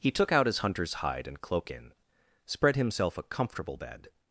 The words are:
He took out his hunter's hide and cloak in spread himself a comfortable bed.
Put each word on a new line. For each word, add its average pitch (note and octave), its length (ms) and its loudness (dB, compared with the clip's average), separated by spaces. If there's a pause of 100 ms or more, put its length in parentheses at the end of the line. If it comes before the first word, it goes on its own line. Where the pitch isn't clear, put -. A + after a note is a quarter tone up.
He C#3 80 4
took G3 220 2
out C3+ 160 6
his A2 100 2
hunter's F2+ 380 -2
hide C2 320 -4
and C#2 120 -10
cloak - 320 -2
in A#1 240 -14 (540)
spread C#3 300 2
himself A2 400 0
a D#2 60 -8
comfortable - 540 -4
bed. C#2 340 -14 (220)